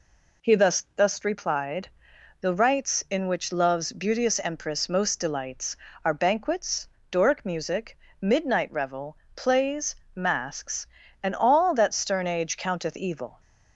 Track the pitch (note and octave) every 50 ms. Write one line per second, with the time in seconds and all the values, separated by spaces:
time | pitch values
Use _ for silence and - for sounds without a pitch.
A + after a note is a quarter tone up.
0 | _ _ _ _ _ _ _ _ - A3+ A3 F#3+ G3+ F3+ E3+ - - _ _ -
1 | G3+ G3+ - - - G#3 G#3+ - - F3 D3+ C#3+ C#3 C#3 D3 F#3 F#3+ - - _
2 | _ - - - - - - _ - F#3 F3 F3 A3+ B3+ C#4 C#4 C4 - - -
3 | - _ G3+ F#3+ F#3+ F#3 F3+ F3 - - F#3 F3 F3 F3 F3 E3+ D#3+ - - D#3+
4 | F3 G#3 A3+ A#3 A#3+ A3+ G#3+ - - E3+ E3 - - D#3+ D3+ - - - F3+ F#3+
5 | G#3 G#3 - - F3 E3 D3 C3+ C3 C3 C3 - - - - _ - - - -
6 | _ E3 D#3 - F3 F3+ G#3+ A3 A3 - E4+ F4 - - - - - - _ _
7 | _ _ - F3+ F#3+ B3 D4 - - F#3+ E3+ D#3+ D3 - E3 G#3 - - - _
8 | - - _ _ G3 G3 A#3 D#4+ F4 C#4 A3+ F3+ D3 - - D3+ C#3 C3 C3+ C3+
9 | C#3 D3 - _ _ _ - - - B3+ B3+ C4 C4+ C#4 C#4+ D4+ D4 - - -
10 | - - - F#3 F3+ F3+ D#3+ B2+ B2 C#3+ - - - - - - - - - -
11 | - - _ _ - F#3+ - - G#3 A#3+ C#4 D#4 F4+ F#4 D#4+ A#3 G#3 F#3 - -
12 | - - G3 F#3+ F3+ F3+ F3 E3+ E3 E3 - - - F#3+ F3+ F3 - D#3+ - -
13 | F#3 F#3 E3 - C3 A2+ - _ _ _ _ _ _ _ _